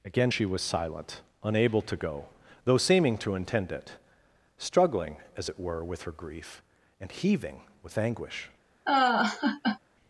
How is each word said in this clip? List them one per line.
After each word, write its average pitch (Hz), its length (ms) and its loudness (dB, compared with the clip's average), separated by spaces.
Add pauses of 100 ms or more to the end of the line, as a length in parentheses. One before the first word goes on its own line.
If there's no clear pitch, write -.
Again 123 280 2
she 117 160 0
was 95 180 0
silent, 80 600 -4 (200)
unable 110 400 4
to - 140 -6
go, 73 300 -6 (380)
though 127 120 6
seeming 143 420 4
to 101 160 -2
intend 92 380 -2
it: - 200 -10 (640)
struggling, 95 600 2 (200)
as 85 140 -6
it - 100 -10
were, 85 260 -6
with 87 180 -8
her 85 100 -10
grief, 80 500 -14 (380)
and 95 100 -12
heaving 127 520 -2 (200)
with - 160 -6
anguish. 107 520 -4 (1600)